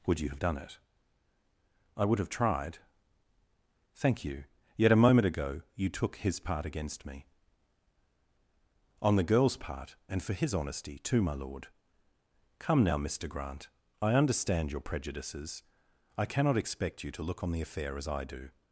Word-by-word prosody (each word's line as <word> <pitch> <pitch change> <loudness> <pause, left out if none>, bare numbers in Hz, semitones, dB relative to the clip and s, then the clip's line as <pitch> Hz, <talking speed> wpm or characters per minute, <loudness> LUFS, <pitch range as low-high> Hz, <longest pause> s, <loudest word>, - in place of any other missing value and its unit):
Would 90 -4 +3
you 75 -2 -3
have 70 0 -12
done 85 -5 0
it?" - - -14 1.1
"I 100 - +1
would 115 0 +3
have 95 - -3
tried." - - 0 1.2
"Thank - - +1
you. 70 -1 -7 0.3
Yet 110 0 +7
a 110 +2 +9
moment 125 -4 +9
ago 80 -2 -3
you 95 -1 -1
took - - -3
his - - -1
part - - -4
against 75 -1 -7
me!" 70 0 -13 1.8
"On 105 -1 +5
the 90 -4 +2
girl's 125 +4 +5
part - - -11
and 95 -1 -3
for 105 - -3
his 150 - -1
honesty 70 -3 -5
too, 120 - +2
my 85 -7 0
lord!" 70 -1 -10 0.9
"Come - - +4
now, 75 - +2
Mister 75 0 -4
Grant! 70 -1 -9 0.3
I 105 +3 +3
understand 100 - +3
your 70 -2 -6
prejudices, 75 +3 -8 0.5
I 105 - +1
cannot 140 +1 +2
expect 105 - -3
you - - -7
to - - -9
look 90 +4 -6
on 90 - -2
the 85 -1 -3
affair 70 -3 -6
as 70 - -8
I 70 -2 -3
do. 65 0 -12
80 Hz, 165 wpm, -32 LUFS, 70-105 Hz, 1.8 s, a